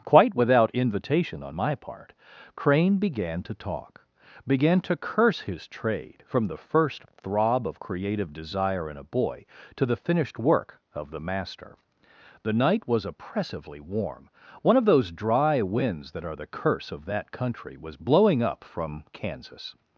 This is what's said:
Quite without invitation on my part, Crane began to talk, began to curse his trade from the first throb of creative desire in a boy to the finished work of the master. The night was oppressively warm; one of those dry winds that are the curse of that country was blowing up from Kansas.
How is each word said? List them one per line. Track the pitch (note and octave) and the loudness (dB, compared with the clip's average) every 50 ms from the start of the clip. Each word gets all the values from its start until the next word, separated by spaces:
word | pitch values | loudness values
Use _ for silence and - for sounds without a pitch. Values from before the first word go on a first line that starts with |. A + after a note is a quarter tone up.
| _ | _
Quite | - - D3+ G#3+ B3+ F#3+ | 8 8 8 8 8 4
without | B2 B2 A2+ B2+ A#2+ A2+ - - | 2 4 6 8 6 6 6 2
invitation | B2 B2+ B2 G#2 G2 - - C#3 F3 E3+ - - D3 C#3 | 0 0 2 0 -2 -2 0 0 0 0 -2 -8 -10 -10
on | - | -10
my | - F2+ G2+ - D3 | -6 -4 -2 -2 -4
part, | - - - - - - - _ _ _ - - - - - _ | -6 -8 -14 -14 -14 -18 -20 _ _ _ -20 -20 -20 -20 -20 _
Crane | - - D3 C#3+ D3+ E3+ F#3+ G3+ F#3+ | -2 2 4 4 4 4 4 4 2
began | G3 G3 C#3 G#2+ F2+ E2 E2 F2 | 0 -2 -2 -2 -4 -4 -4 -6
to | F2 - - | -6 -8 -10
talk, | _ - G2+ E2 B1+ - - _ - _ _ _ _ _ - - - _ | _ -6 -8 -8 -8 -8 -14 _ -20 _ _ _ _ _ -20 -20 -16 _
began | B2 C#3 C3 C#3+ D#3+ F3+ F#3+ | -2 0 2 4 4 4 2
to | - - F3+ | 2 0 -4
curse | - - - - - A#3 A#3 - - | -4 -4 -4 0 2 2 2 2 0
his | - - F#2 D#2 - | -6 -8 -8 -8 -10
trade | _ - - - A2+ G#2+ E2 - - - _ - | _ -16 -4 -2 -2 -2 -2 -6 -12 -18 _ -14
from | _ - B2+ A2 | _ -2 -2 -2
the | F2+ D#2+ | -2 -6
first | - - _ - D#3 D#3+ C3+ - - - | -8 -10 _ 2 2 2 2 -2 -10 -18
throb | _ _ - - F#2+ G2+ G#2 A2 A2+ B2 C3 A#2 | _ _ -14 -8 -2 0 2 2 2 2 0 -2
of | F2 D2+ _ | -4 -8 _
creative | - - F#2+ F2+ G2 G2+ G#2+ G#2 G2 D#2+ | -8 -8 -6 -4 -2 -2 -2 -2 -4 -6
desire | D2 D#2 D#2+ D#2+ F#2+ F#2+ F#2+ F#2+ F#2+ F#2 D#2+ D#2 | -8 -12 -12 -6 -4 -2 -2 0 -2 -2 -4 -6
in | D2 | -8
a | C#2+ C#2+ | -12 -14
boy | _ - B2+ A#2+ D#2 B1 - - _ - - - - - | _ -2 -2 0 -2 -4 -10 -16 _ -20 -20 -20 -20 -4
to | - C3+ | -4 -2
the | A#2+ A#2+ | -2 -2
finished | - _ - E3+ F3 C#3 - - - | -2 _ 0 0 0 0 -2 -6 0
work | A2+ C#3+ D#3+ G#2+ - - - _ _ _ _ | 2 4 4 2 2 -6 -20 _ _ _ _
of | D2+ D2+ D2 | -10 -10 -8
the | D#2+ D2+ | -10 -8
master. | D#2 F2+ F#2+ G2 F2+ - - - - - - _ _ _ _ _ _ _ _ _ - - - _ _ | -6 -4 -4 -4 -6 -8 -12 -18 -18 -20 -20 _ _ _ _ _ _ _ _ _ -20 -20 -20 _ _
The | A2 | -2
night | G#2+ A2+ B2+ D3+ G3 E3+ - | 0 2 2 2 2 0 0
was | - A#2+ A2 G#2 | 0 -2 0 -2
oppressively | F#2 D#2+ _ - - - A3 F#3 - - D#2+ D2 D#2 D2 D2+ | -4 -10 _ -18 -8 -6 -6 -6 -6 -8 -12 -12 -12 -16 -14
warm; | D2 E2 G2 A2 G2+ D#2 C2 B1 C2 _ _ _ - - - - | -12 -6 -4 -4 -4 -4 -8 -12 -18 _ _ _ -20 -20 -20 0
one | - E3 A3+ | 2 4 4
of | C4 A#3 | 6 6
those | G#3+ F3 C3+ A2+ F2 | 6 4 4 4 0
dry | E2+ E2+ G#2 A2 A2+ B2+ D3 D#3 D3+ C3 | -6 -6 -2 2 2 2 4 2 2 2
winds | G#2 F2+ G2+ B2+ C#3 A#2+ F2 D2+ C#2+ - | 0 0 0 0 0 -2 -4 -6 -10 -12
that | - E2+ D#2+ | -12 -10 -8
are | E2 D#2 | -8 -8
the | D2 D2+ | -8 -10
curse | _ - - - D#3+ A2 D2 - - | _ -12 -2 0 0 0 0 -4 -12
of | - D2+ D2+ | -12 -12 -8
that | F2 G2+ G#2 - _ | -6 -6 -6 -6 _
country | - - B2+ B2 A2 - - B1+ C2+ | -8 -6 -6 -6 -6 -8 -12 -16 -16
was | C2 D2+ D#2+ D#2 | -12 -12 -14 -12
blowing | - E2 G#2+ C#3 F3+ G#3+ G#3+ D#3 A#2+ | -8 0 4 6 6 6 6 4 2
up | A#2 G2 - _ | 0 0 -2 _
from | - - - F2 E2 D#2 D2+ D2+ - _ | -14 -12 -6 -6 -6 -6 -6 -10 -12 _
Kansas. | - - - F#2+ D2+ C2 C#2 - - - - - - _ _ _ _ | -12 -8 -8 -8 -8 -10 -14 -20 -20 -18 -18 -20 -20 _ _ _ _